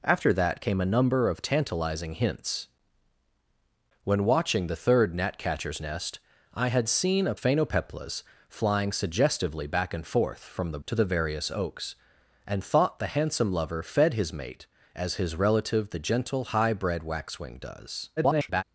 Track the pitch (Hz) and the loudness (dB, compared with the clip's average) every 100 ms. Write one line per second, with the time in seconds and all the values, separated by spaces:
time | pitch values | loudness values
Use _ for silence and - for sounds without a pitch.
0 | - - 131 92 87 - - 95 92 113 | 2 4 4 4 2 0 0 0 2 4
1 | 127 131 110 92 - 143 - 82 80 78 | 4 4 2 0 0 0 0 -2 -2 -2
2 | 80 80 110 - - - - _ _ _ | -6 0 -2 0 -6 -8 -10 _ _ _
3 | _ _ _ _ _ _ _ _ _ _ | _ _ _ _ _ _ _ _ _ _
4 | - 101 101 143 170 107 85 82 - 123 | 0 2 4 4 2 0 0 0 4 6
5 | 104 85 95 - 92 78 73 71 76 78 | 6 2 -2 -2 -2 -2 -4 -6 -6 -6
6 | - - _ _ _ - 123 127 110 - | -8 -12 _ _ _ -2 2 2 2 0
7 | 185 190 180 104 123 147 151 90 - - | 2 2 0 0 2 2 2 0 -2 -12
8 | - - - _ _ - 107 104 101 - | -10 -12 -14 _ _ -2 0 2 0 -2
9 | 92 80 143 - 87 76 73 87 92 85 | -4 2 2 2 -4 -4 -4 -2 -2 -6
10 | 78 123 85 - - - 87 73 - 110 | -2 0 0 -4 -10 -4 -4 -4 -4 0
11 | 98 87 78 76 - - 87 - - - | 2 2 0 -4 -4 -4 -4 -6 -14 -16
12 | _ _ _ _ - 101 - 151 185 - | _ _ _ _ -4 -4 2 4 4 0
13 | 101 143 156 - 110 90 80 82 - - | -4 0 -2 0 0 2 0 -4 -2 2
14 | 160 113 82 82 62 - - _ _ - | 2 2 -2 -4 -10 -14 -20 _ _ -6
15 | 90 - 87 80 101 110 - 110 104 80 | -4 -2 -2 2 4 4 2 -2 -2 -6
16 | 80 120 127 135 123 110 113 101 92 85 | 0 -2 0 -4 -2 0 2 2 0 -2
17 | 80 78 - - 71 64 69 - - - | -4 -6 -6 -12 -12 -10 -12 -12 -12 -12
18 | - - 135 151 - 92 98 | -8 0 2 2 0 -2 -2